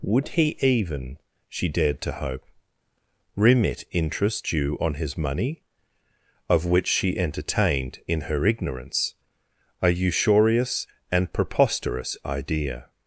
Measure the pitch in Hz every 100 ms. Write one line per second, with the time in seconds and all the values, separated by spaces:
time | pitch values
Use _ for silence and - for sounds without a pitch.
0 | - 117 143 - 156 - 135 123 90 71
1 | 64 67 _ _ _ - 87 85 76 71
2 | 76 69 71 65 _ _ _ _ _ _
3 | _ _ _ - 110 127 82 - - 87
4 | 80 - 101 - - 80 71 76 82 73
5 | 76 82 73 73 120 160 _ _ _ _
6 | _ _ _ _ - 85 85 90 - -
7 | 95 - 85 76 - - 98 69 64 -
8 | - 82 73 73 85 113 80 64 67 -
9 | - _ _ _ _ _ _ _ 90 87
10 | 92 - - 104 110 113 127 - - _
11 | _ 90 92 - 87 - 135 - - 62
12 | - - 73 69 67 78 71 62 - _